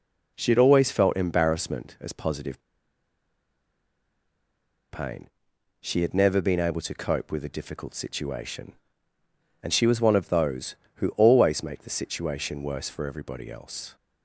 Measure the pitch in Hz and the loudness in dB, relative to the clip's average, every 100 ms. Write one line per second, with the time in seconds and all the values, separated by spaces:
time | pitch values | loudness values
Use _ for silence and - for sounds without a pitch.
0 | _ _ _ - - 117 131 139 135 - | _ _ _ -4 2 6 8 6 4 2
1 | 95 - 90 85 80 80 - 64 - - | 2 2 0 2 2 0 -4 -8 -8 -14
2 | - - 80 71 69 65 _ _ _ _ | -14 -6 -6 -4 -8 -12 _ _ _ _
3 | _ _ _ _ _ _ _ _ _ _ | _ _ _ _ _ _ _ _ _ _
4 | _ _ _ _ _ _ _ _ _ - | _ _ _ _ _ _ _ _ _ -8
5 | 69 50 50 _ _ _ _ _ - 87 | -8 -8 -16 _ _ _ _ _ -4 -2
6 | 85 92 98 95 90 90 85 80 - - | 0 4 4 4 0 0 0 -2 -8 -10
7 | - 76 - 78 71 78 - - 73 - | -2 -2 -2 -8 -6 -10 -10 -12 -12 -10
8 | - - 71 62 57 - - - _ _ | -10 -8 -8 -8 -10 -12 -14 -20 _ _
9 | _ _ _ _ _ _ 87 - 117 113 | _ _ _ _ _ _ -4 2 2 4
10 | 113 104 85 85 76 64 - - _ _ | 4 4 2 0 0 -4 -12 -16 _ _
11 | 92 - 110 127 87 76 78 71 - - | -4 6 6 8 4 2 -8 -10 -10 -8
12 | - - 82 71 - 73 71 69 - - | -8 -6 -4 -4 -6 -6 -6 -6 -8 -8
13 | 71 71 69 64 57 57 - - - _ | -8 -8 -10 -12 -12 -14 -14 -14 -14 _
14 | _ _ | _ _